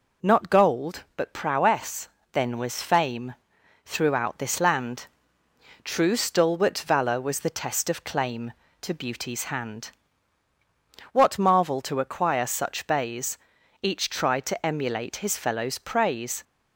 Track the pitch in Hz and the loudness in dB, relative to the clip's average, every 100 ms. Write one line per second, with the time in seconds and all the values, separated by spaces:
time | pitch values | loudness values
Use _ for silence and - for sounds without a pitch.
0 | _ _ 185 220 - 196 190 123 147 - | _ _ 2 2 6 6 6 4 -6 -10
1 | - - - - 160 139 196 185 - - | -14 -10 -8 -4 -2 2 2 2 -4 -10
2 | - _ _ 143 123 120 123 - - 170 | -12 _ _ -2 -2 -4 -6 -6 2 2
3 | 147 120 123 120 _ _ _ _ - - | 2 -4 -10 -14 _ _ _ _ -12 0
4 | 156 135 117 - 135 - 175 143 120 123 | 2 2 -2 -6 -6 2 2 2 -4 -10
5 | - _ _ _ _ _ - - - - | -14 _ _ _ _ _ -20 -16 -8 0
6 | 170 233 - - 165 170 202 - - 147 | 2 2 0 4 4 4 0 0 2 2
7 | 123 123 135 139 - - 131 - - 170 | 2 0 -2 -2 -4 -4 -4 -4 -2 -4
8 | - 147 127 117 117 - _ _ - 165 | -2 -2 -2 -4 -10 -12 _ _ -8 -6
9 | 127 113 - 120 - 135 113 107 - _ | -6 -6 -8 -6 -6 -6 -6 -10 -14 _
10 | _ _ _ _ _ _ _ _ _ - | _ _ _ _ _ _ _ _ _ -20
11 | - 254 262 - 190 185 160 135 - 135 | 0 6 6 6 4 6 4 -2 -2 -4
12 | 131 - 175 135 123 - 170 - - 151 | -4 0 0 0 -2 -2 -4 -6 -2 0
13 | 117 120 131 - _ _ _ _ 196 - | 0 -6 -8 -8 _ _ _ _ -6 -4
14 | - - 143 131 - - 165 151 131 113 | -4 0 2 2 -2 -4 -2 -2 -2 -4
15 | 120 - 202 - 127 113 120 - - 226 | -6 -6 -6 -2 -2 -2 -4 -6 -2 0
16 | 214 117 120 - - _ _ | 0 -2 -6 -10 -12 _ _